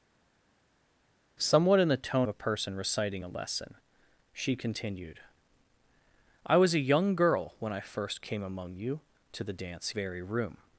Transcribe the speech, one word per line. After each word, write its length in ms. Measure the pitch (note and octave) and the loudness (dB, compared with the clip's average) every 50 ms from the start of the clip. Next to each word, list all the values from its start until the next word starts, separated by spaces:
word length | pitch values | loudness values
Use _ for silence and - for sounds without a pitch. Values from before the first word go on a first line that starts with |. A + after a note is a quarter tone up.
| _ _ _ _ _ _ _ _ _ _ _ _ _ _ _ _ _ _ _ _ _ _ _ _ _ _ _ - | _ _ _ _ _ _ _ _ _ _ _ _ _ _ _ _ _ _ _ _ _ _ _ _ _ _ _ -6
Somewhat 380 | - - - D#3 E3+ F3+ G3+ G3 | 0 4 6 6 8 8 6 6
in 80 | F3+ D#3+ | 6 4
the 80 | C#3 | 2
tone 320 | B2+ - - - C3 B2+ | 0 0 0 2 2 2
a 60 | G#2+ G2+ | 2 -2
person 420 | _ - A2+ A2 - - G2+ F#2+ | _ -2 -2 -2 -2 -4 -6 -6
reciting 500 | F#2+ F#2+ - - - G#2+ G2+ G2 F#2 F2+ | -6 -4 -2 -2 -2 -2 -2 -2 -6 -8
a 60 | F2+ | -8
lesson 460 | - - - - - - - - - _ _ _ _ _ _ _ _ _ _ _ _ | -8 -8 -8 -6 -6 -8 -8 -10 -16 _ _ _ _ _ _ _ _ _ _ _ _
she 220 | - - C#3 B2+ | -6 -2 -2 -2
continued: 680 | A#2+ - A#2 G#2+ - - G#2+ G2 F2+ F2+ D#2+ D#2 - - - _ _ _ _ _ _ _ _ _ _ _ _ _ _ _ _ _ _ _ _ _ _ _ | 0 -2 -4 -4 -4 -6 -6 -6 -6 -10 -12 -14 -18 -20 -20 _ _ _ _ _ _ _ _ _ _ _ _ _ _ _ _ _ _ _ _ _ _ _
"I 120 | - D3 | 4 6
was 180 | F3 F#3 F3+ E3+ | 6 6 6 4
a 40 | D#3+ | 2
young 360 | C3+ B2+ C#3 D#3 F#3+ G3+ F#3+ | 4 4 4 4 4 2 2
girl 400 | E3 F3 E3+ C#3+ F#2+ E2 - - _ | 4 4 4 4 2 -2 -6 -10 _
when 120 | A2+ A2 | -6 -4
I 80 | G2+ G2 | -4 -4
first 420 | - - - A2 G2+ G2 - - | -6 -6 -4 -4 -4 -4 -6 -10
came 220 | - - A2+ G#2 G2+ | -6 -6 -6 -4 -4
among 320 | F#2+ F#2+ F#2+ F2+ F2+ F#2 | -6 -6 -6 -8 -8 -8
you 240 | F2+ G#2+ B2 C#3+ D#3 _ _ _ _ _ _ | -6 -4 -4 -4 -6 _ _ _ _ _ _
to 140 | - - G2 | -10 -8 -6
the 80 | G#2 F#2+ | -6 -6
dance 380 | - F#2 F2 F2 D#2+ - - | -8 -8 -8 -8 -8 -8 -6
very 320 | - G#2 G2 F#2+ F2+ F2+ | -4 -4 -4 -4 -6 -8
room. 380 | F2+ F#2 G#2+ A#2+ A2+ E2+ - - _ _ _ | -6 -4 -2 -2 -2 -4 -6 -14 _ _ _